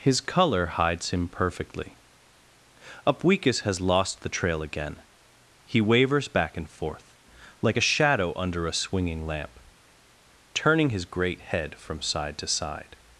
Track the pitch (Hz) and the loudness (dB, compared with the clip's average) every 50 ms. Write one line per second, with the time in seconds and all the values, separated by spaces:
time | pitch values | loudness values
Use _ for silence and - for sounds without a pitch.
0 | - 139 131 - - - - 175 185 160 110 90 85 82 - - 82 85 87 85 | 4 4 2 4 -2 0 2 4 4 4 4 2 2 0 0 2 2 2 2 -2
1 | - - - 90 87 85 - - 92 90 - - - - - 80 76 - - _ | -4 -2 -2 -2 -2 -2 -2 -2 -2 -2 0 -6 -10 -8 -8 -10 -10 -10 -12 _
2 | _ _ _ _ _ _ _ _ _ _ _ _ _ _ _ - - - - - | _ _ _ _ _ _ _ _ _ _ _ _ _ _ _ -20 -20 -20 -20 -2
3 | - - 139 - - 170 196 190 - 135 117 - - 107 95 87 92 92 90 92 | -2 -2 -2 2 4 4 4 4 2 0 0 2 -2 -2 -2 0 2 2 4 4
4 | 98 - - - - - - - - 90 82 78 78 76 - 78 76 76 80 - | 2 0 -6 -8 -8 -8 -4 -2 0 0 0 -2 -4 -6 -6 -6 -6 -6 -8 -12
5 | - _ _ _ _ _ _ _ _ _ _ _ _ - - 117 107 104 117 120 | -18 _ _ _ _ _ _ _ _ _ _ _ _ 0 2 2 4 6 6 6
6 | 131 131 139 143 135 - - 95 82 76 - 82 82 - - - 82 78 73 - | 6 4 2 0 -2 0 0 0 0 0 -4 -8 -10 -10 -8 -6 -6 -6 -6 -8
7 | - - - _ _ - - - - - - _ - 117 101 117 - - - - | -16 -20 -20 _ _ -20 -20 -20 -20 -20 -10 _ 0 0 2 2 0 0 2 2
8 | 156 147 143 107 92 85 - - 92 92 85 85 82 82 - - - - - 95 | 2 2 2 2 0 -2 -2 -2 -4 -2 -2 -2 -4 -2 -4 -4 -6 -2 -2 -2
9 | 90 85 80 80 80 80 78 76 73 - - - - - - _ _ _ _ _ | -2 -2 -4 -6 -6 -6 -6 -6 -8 -10 -14 -20 -20 -20 -20 _ _ _ _ _
10 | _ _ _ _ _ _ _ _ _ _ _ - - 156 160 160 156 139 107 95 | _ _ _ _ _ _ _ _ _ _ _ 0 2 2 4 4 2 2 0 -2
11 | 87 - - 90 90 90 82 - - - - 87 76 76 - - - - 80 78 | -6 -4 -2 -2 -2 -2 -2 -6 -6 -4 -4 -4 -4 -6 -10 -16 -12 -10 -10 -6
12 | - - - 80 73 73 73 - - 78 - - 85 78 76 - - - - _ | -6 -4 -4 -4 -6 -6 -8 -8 -6 -6 -4 -4 -4 -8 -10 -12 -14 -18 -20 _
13 | - - - | -20 -20 -20